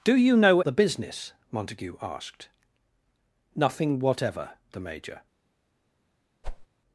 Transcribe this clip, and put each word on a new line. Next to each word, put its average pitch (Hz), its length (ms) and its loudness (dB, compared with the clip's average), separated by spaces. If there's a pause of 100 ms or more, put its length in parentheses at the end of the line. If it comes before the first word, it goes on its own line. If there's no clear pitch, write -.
"Do 233 120 4
you 254 200 4
know 190 280 6
the 147 100 0
business?" - 600 -2 (180)
Montague 95 500 -8
asked. - 480 -14 (1040)
"Nothing 147 440 -2
whatever," 123 540 -2 (200)
the 104 60 -12
Major. 82 420 -14 (1700)